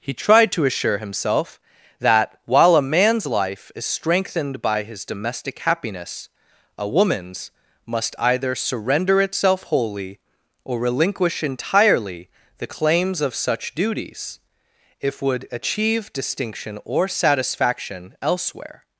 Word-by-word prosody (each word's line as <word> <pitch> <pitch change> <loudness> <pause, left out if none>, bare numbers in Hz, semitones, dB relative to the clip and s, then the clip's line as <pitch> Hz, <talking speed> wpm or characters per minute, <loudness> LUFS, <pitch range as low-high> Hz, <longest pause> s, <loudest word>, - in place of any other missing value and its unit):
He 135 -1 -6
tried 220 - +6
to 160 - +1
assure 125 -5 +1
himself 100 -2 -3 0.4
that 110 -1 +3
while 160 +7 +7
a - - +6
man's 195 +11 +3
life 95 -1 -3
is - - -6
strengthened 165 -6 -1
by 105 0 0
his 105 -3 -10
domestic 120 +6 -6
happiness, 115 - -3 0.5
a 105 - -4
woman's 100 - 0 0.4
must 115 -1 -3
either 125 +1 +1
surrender 145 - +1
itself 190 -1 +1
wholly, 100 -4 -3 0.4
or 125 -2 -4
relinquish 165 +9 0
entirely 130 - +2 0.3
the - - -6
claims 170 +2 0
of 135 -4 -1
such 115 - -3
duties, 215 +7 -4 0.6
if 140 0 -4
would 135 -1 -2
achieve 215 - -1
distinction 115 -6 -5
or 185 - 0
satisfaction 125 - 0
elsewhere. 180 +1 -4
135 Hz, 120 wpm, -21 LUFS, 110-180 Hz, 0.6 s, while